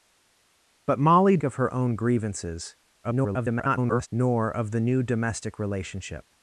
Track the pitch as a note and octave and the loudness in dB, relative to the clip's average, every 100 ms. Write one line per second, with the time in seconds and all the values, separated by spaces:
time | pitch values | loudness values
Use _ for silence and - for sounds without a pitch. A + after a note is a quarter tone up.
0 | _ _ _ _ _ _ _ _ - B2 | _ _ _ _ _ _ _ _ -4 2
1 | D3+ F3 G3 F#3+ C#3 - B2+ B2+ B2 A2 | 6 6 6 4 2 0 -2 0 -2 0
2 | A#2 A#2+ G#2+ G2 F2 E2 - - _ _ | 0 0 -2 -6 -8 -10 -12 -18 _ _
3 | G#2 B2 B2 G2+ A#2+ A#2 - B2+ B2 A#2 | -4 0 0 0 -2 -2 0 0 0 0
4 | - A#2 B2+ A#2+ A2 - G#2+ A2+ A#2 C3 | -2 0 2 2 0 -2 -4 -2 0 0
5 | A#2+ A2+ A#2 G#2 A2 - G2+ G2 F2+ G2 | 0 -2 -2 -4 -8 -6 -4 -4 -6 -10
6 | - C#2+ _ _ | -10 -12 _ _